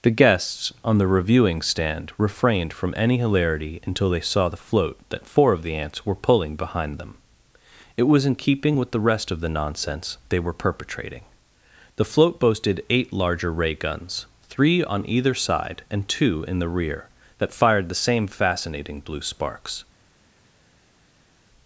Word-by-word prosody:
The 120 Hz, -2 st, +4 dB
guests -, -, +4 dB
on 110 Hz, -2 st, +3 dB
the 100 Hz, -, +4 dB
reviewing 95 Hz, -1 st, +4 dB
stand 80 Hz, +1 st, -1 dB
refrained 105 Hz, -5 st, +1 dB
from 90 Hz, -1 st, -5 dB
any 120 Hz, +4 st, +3 dB
hilarity 85 Hz, -8 st, 0 dB
until 95 Hz, +1 st, -1 dB
they 85 Hz, -2 st, -1 dB
saw -, -, +1 dB
the -, -, -7 dB
float -, -, -1 dB
that -, -, -8 dB
four 145 Hz, -1 st, +5 dB
of 85 Hz, -, -1 dB
the 80 Hz, -1 st, -5 dB
ants 75 Hz, +7 st, -7 dB
were 100 Hz, -3 st, -1 dB
pulling 100 Hz, -8 st, +2 dB
behind 75 Hz, -3 st, -5 dB
them. -, -, -15 dB, 0.8 s
It 120 Hz, -, +3 dB
was 145 Hz, -2 st, +6 dB
in 130 Hz, -3 st, +2 dB
keeping 140 Hz, +1 st, +1 dB
with 125 Hz, -1 st, -1 dB
the 115 Hz, -, 0 dB
rest 110 Hz, -2 st, +1 dB
of 85 Hz, -, -4 dB
the 85 Hz, -1 st, -4 dB
nonsense 75 Hz, -1 st, -5 dB
they 90 Hz, -, +1 dB
were 85 Hz, -1 st, -3 dB
perpetrating. -, -, -6 dB, 0.7 s
The -, -, +1 dB
float 160 Hz, +3 st, +4 dB
boasted 110 Hz, -5 st, +1 dB
eight 125 Hz, 0 st, +2 dB
larger 90 Hz, -2 st, -1 dB
ray 80 Hz, -1 st, -1 dB
guns, -, -, -6 dB, 0.2 s
three 160 Hz, +5 st, +3 dB
on 100 Hz, -7 st, -3 dB
either 125 Hz, +3 st, +2 dB
side -, -, -2 dB
and 100 Hz, -1 st, -4 dB
two 80 Hz, 0 st, +1 dB
in 90 Hz, 0 st, -3 dB
the 85 Hz, -1 st, -2 dB
rear, 85 Hz, -4 st, -4 dB, 0.3 s
that -, -, -2 dB
fired 105 Hz, -7 st, +4 dB
the 90 Hz, -, -1 dB
same 115 Hz, -4 st, +2 dB
fascinating 80 Hz, -7 st, -3 dB
blue 75 Hz, 0 st, -10 dB
sparks. -, -, -6 dB
95 Hz, 165 wpm, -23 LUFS, 85-120 Hz, 0.8 s, was